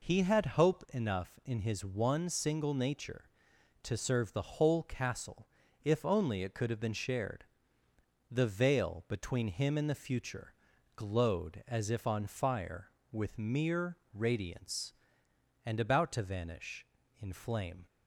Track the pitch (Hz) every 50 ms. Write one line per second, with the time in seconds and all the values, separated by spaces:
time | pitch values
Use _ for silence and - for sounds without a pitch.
0 | - - 175 196 185 180 220 220 - 131 - - 165 185 185 - - - - 127
1 | 113 104 98 90 87 - - - _ - 127 110 95 113 107 92 101 98 92 104
2 | 113 123 143 156 175 175 - - - 151 151 156 151 147 143 131 123 135 147 -
3 | - - - - - _ _ _ _ _ _ _ _ _ _ _ - - 120 -
4 | - - 131 123 117 - _ 104 - - - - 156 156 165 165 151 - - -
5 | 127 127 117 - - - - - - _ _ _ _ _ _ _ _ 143 156 -
6 | - 160 196 220 202 139 107 92 92 95 _ - 120 113 117 104 117 113 107 -
7 | - - 127 123 101 - - - - _ _ _ _ _ _ _ _ _ _ _
8 | _ _ _ _ _ _ 123 123 127 113 95 98 127 135 143 123 95 82 82 85
9 | - _ 104 95 - - 135 123 113 107 90 - 139 139 151 151 147 151 139 -
10 | - - 127 120 - - - - - - _ _ _ _ _ _ _ _ _ -
11 | 113 101 104 117 123 117 98 85 82 80 87 101 - - 120 113 104 101 117 113
12 | - 123 107 104 104 101 - - - 131 127 107 90 85 82 90 - - _ _
13 | _ _ - 110 104 101 - - 107 107 123 143 156 165 170 175 175 175 175 _
14 | _ _ - 101 113 117 123 107 98 85 85 - - - - - - - _ _
15 | _ _ _ _ _ _ _ _ _ _ _ _ _ 117 110 110 113 104 131 151
16 | 170 - - 120 101 92 95 92 82 82 82 - - - - - - _ _ _
17 | _ _ _ _ - 95 90 - - 117 117 107 95 85 85 90 87 _ _ _
18 | _